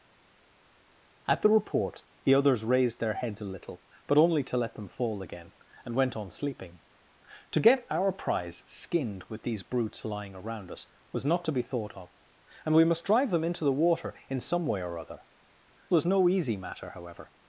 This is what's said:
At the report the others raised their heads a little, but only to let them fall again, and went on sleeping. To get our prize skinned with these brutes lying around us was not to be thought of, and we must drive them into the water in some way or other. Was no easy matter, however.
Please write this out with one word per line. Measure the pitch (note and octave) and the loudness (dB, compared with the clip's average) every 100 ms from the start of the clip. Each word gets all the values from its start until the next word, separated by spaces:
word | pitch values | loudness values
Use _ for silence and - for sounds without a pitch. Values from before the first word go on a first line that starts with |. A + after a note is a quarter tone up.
| _ _ _ _ _ _ _ _ _ _ _ _ - | _ _ _ _ _ _ _ _ _ _ _ _ -4
At | C#3+ | 2
the | G#3 | 4
report | G#3+ - B2+ F#2+ - _ _ | 4 4 -2 -2 -6 _ _
the | - | 4
others | C3+ C#3 A#2+ | 6 6 2
raised | A2 B2+ B2 - | 2 4 2 0
their | A2 | -4
heads | G#2+ A#2+ G#2 | -2 -4 -4
a | G2+ | -8
little, | F#2 - F2 _ - - | -8 -10 -14 _ -20 2
but | C#3+ | 4
only | E3+ D#3+ | 6 4
to | C3 B2 | 0 -2
let | A2+ | -2
them | - G2+ | -6 -12
fall | - A#2+ G#2 | -4 -4 -2
again, | F#2 F2 E2+ _ _ - | -8 -12 -14 _ _ -14
and | - | -4
went | A#2 C3 A#2 | 0 0 -2
on | G2 | -6
sleeping. | - C#3+ B2 F2+ F2 _ _ _ _ - - - | -4 -4 -6 -12 -14 _ _ _ _ -20 -20 -4
To | D3+ | 4
get | E3+ C4+ - | 4 4 0
our | D#3+ G3 | -2 -2
prize | F#3+ - G2 F2 - - | -2 -2 -2 -4 -10 -6
skinned | - - E3+ A#2+ F#2+ | -4 -2 -2 -2 -6
with | - A2 | -10 -6
these | B2 G#2+ | -4 -4
brutes | - B2 A2 - | -2 -2 -2 -4
lying | A2 G#2 G2+ | -6 -6 -8
around | F#2+ G2+ A2 F#2 | -10 -8 -8 -8
us | E2 - _ _ | -10 -12 _ _
was | A2+ | -4
not | C3 E3+ | 0 0
to | - | 0
be | C3+ | -2
thought | - B2 G#2 | -2 -4 -6
of, | G2 F2+ _ _ _ _ - D#3 | -10 -16 _ _ _ _ -10 2
and | |
we | D#3 | 4
must | E3 E3 | 4 2
drive | - A3+ C4+ | 2 2 2
them | F3 | 0
into | D#3+ F3 | -2 0
the | D3 | 0
water | C3+ E3+ E3 A2 - - | 2 2 2 -4 -12 -6
in | C3+ | -2
some | - F3 D#3+ | 0 0 0
way | G2+ | -2
or | F2+ E2+ | -2 -6
other. | D#2 D#2+ - _ _ _ _ _ _ | -8 -14 -16 _ _ _ _ _ _
Was | E3+ | 2
no | E3 F#3+ F3+ | 4 4 4
easy | F#3+ B2+ G2+ | 2 0 -4
matter, | F2+ F#2 F#2 | -6 -10 -10
however. | F#2 F2 E2 D#2 _ | -10 -12 -12 -16 _